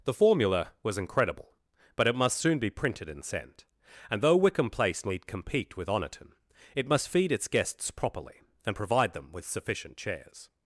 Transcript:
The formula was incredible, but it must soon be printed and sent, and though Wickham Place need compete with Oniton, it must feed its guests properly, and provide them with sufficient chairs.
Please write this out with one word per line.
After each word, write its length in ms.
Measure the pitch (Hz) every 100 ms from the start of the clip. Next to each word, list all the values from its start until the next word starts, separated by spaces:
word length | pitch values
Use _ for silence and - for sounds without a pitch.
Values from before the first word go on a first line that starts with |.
The 100 | -
formula 600 | 120 214 190 101 92 80 _
was 140 | 110 98
incredible, 560 | 90 - 107 - - _ _ _ _
but 120 | - 117
it 80 |
must 220 | 123 127 -
soon 220 | 160 156
be 100 | 110
printed 400 | - 139 - 78
and 160 | 71
sent, 400 | - 85 - - _ _ _ - -
and 120 | 107
though 160 | 143 180
Wickham 320 | 190 175 120
Place 360 | - 104 -
need 220 | 101 92 -
compete 480 | 98 - 139 104
with 120 | - 87
Oniton, 460 | 101 76 - 73 _ _ _ -
it 120 | 139 131
must 220 | 147 -
feed 220 | 180 185
its 160 | 117 -
guests 440 | 117 92 - -
properly, 500 | - 127 - - - _ _
and 100 | -
provide 380 | 98 98 120 123
them 180 | 85 69
with 140 | 87
sufficient 520 | - - - - - -
chairs. 540 | - 82 65 - - _